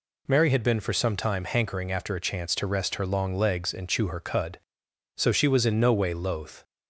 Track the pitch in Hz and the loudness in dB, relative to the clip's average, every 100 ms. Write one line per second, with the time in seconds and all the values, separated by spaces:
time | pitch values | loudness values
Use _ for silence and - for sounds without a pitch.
0 | _ _ - 135 160 127 113 113 110 104 | _ _ 0 4 4 4 2 2 0 0
1 | 117 104 113 98 90 120 113 95 92 92 | 0 0 -2 -2 0 0 0 -4 -2 -4
2 | - 92 - 92 85 - 95 98 - - | -2 -4 -4 -4 -4 -4 0 -2 -2 -4
3 | 95 98 95 92 107 90 87 - 92 - | 0 0 0 0 0 0 -4 -6 -4 -2
4 | 98 85 - 110 82 - _ _ _ _ | 0 -2 -2 -2 -4 -10 _ _ _ _
5 | _ - 117 107 147 131 113 107 123 107 | _ -2 0 2 2 4 2 4 4 4
6 | 92 85 92 80 76 - _ _ | 0 0 -2 -4 -6 -16 _ _